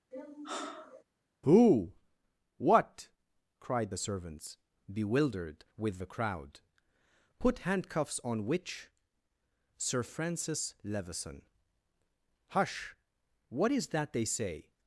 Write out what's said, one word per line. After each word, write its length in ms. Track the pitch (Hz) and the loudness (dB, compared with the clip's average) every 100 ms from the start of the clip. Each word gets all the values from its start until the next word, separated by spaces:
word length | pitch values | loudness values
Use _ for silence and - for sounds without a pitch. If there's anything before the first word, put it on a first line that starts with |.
| _ 262 302 294 285 - - - - - _ _ _ _ | _ -14 -14 -12 -8 -8 -8 -10 -16 -20 _ _ _ _
Who? 480 | 131 190 240 127 87 - _ _ _ _ _ _ | 8 10 10 6 2 -10 _ _ _ _ _ _
What?" 540 | 135 214 - - - _ _ _ _ _ | 6 6 4 -12 -20 _ _ _ _ _
cried 340 | - 123 107 | -4 -2 -2
the 60 | 92 | -4
servants, 600 | - 98 85 76 - - _ _ - | -4 -6 -6 -12 -14 -18 _ _ -8
bewildered 800 | 101 104 123 151 98 82 76 - - | -4 2 4 2 0 -8 -10 -20 -4
with 220 | 107 92 | -4 -4
the 80 | 92 | -10
crowd. 540 | - 113 90 71 - _ _ _ _ _ _ _ _ | -4 -4 -4 -10 -18 _ _ _ _ _ _ _ _
"Put 260 | 247 247 170 | 0 2 -2
handcuffs 540 | 190 - 165 143 - | -2 -2 -2 -2 -4
on 260 | 123 110 104 | -4 -2 0
which?" 460 | 175 - - - _ _ _ _ _ _ _ _ _ | -2 -2 -12 -14 _ _ _ _ _ _ _ _ _
"Sir 240 | - 127 | -2 -2
Francis 720 | 113 - 165 170 - 151 - - | -2 -4 -4 -4 -4 -4 -6 -8
Levison. 640 | 101 104 87 82 - 71 _ _ _ _ _ _ _ _ _ _ _ | -6 -4 -4 -8 -8 -12 _ _ _ _ _ _ _ _ _ _ _
Hush! 460 | 185 190 - - - _ _ _ _ _ | 0 0 -2 -12 -16 _ _ _ _ _
What 240 | 120 220 | 0 2
is 160 | 277 156 | 2 0
that 280 | 160 147 | -4 -2
they 100 | 123 | -2
say?" 480 | 110 - 101 76 - _ | 0 -2 -4 -6 -12 _